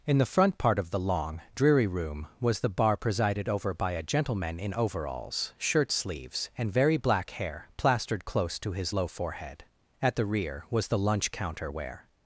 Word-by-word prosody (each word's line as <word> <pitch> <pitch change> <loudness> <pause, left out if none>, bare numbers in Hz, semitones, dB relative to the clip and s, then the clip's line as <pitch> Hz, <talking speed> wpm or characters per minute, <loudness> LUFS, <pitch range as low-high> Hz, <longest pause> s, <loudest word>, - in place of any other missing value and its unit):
In 145 -2 +5
the 135 - +6
front 190 +7 +4
part 115 -5 +3
of 90 -4 -3
the 100 - -1
long, 85 -4 -2
dreary 140 -3 +6
room 80 -6 -4
was 115 -4 +1
the 125 -5 0
bar 110 +1 +4
presided 100 -2 0
over 100 -1 -1
by 95 0 -2
a 85 -2 -3
gentleman 95 - -1
in 100 0 -4
overalls, 110 -4 -3
shirt - - +3
sleeves 65 -1 -2
and 110 -5 -2
very 150 +7 +5
black 120 -9 +1
hair - - -7
plastered - - +1
close 85 -1 -1
to 105 - -5
his 95 0 -3
low 95 -4 0
forehead. - - -8 0.4
At - - +3
the 115 - +1
rear 105 -1 -3
was 110 -4 +1
the - - +1
lunch 105 0 +1
counter - - -5
where - - -8
100 Hz, 190 wpm, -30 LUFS, 90-115 Hz, 0.4 s, the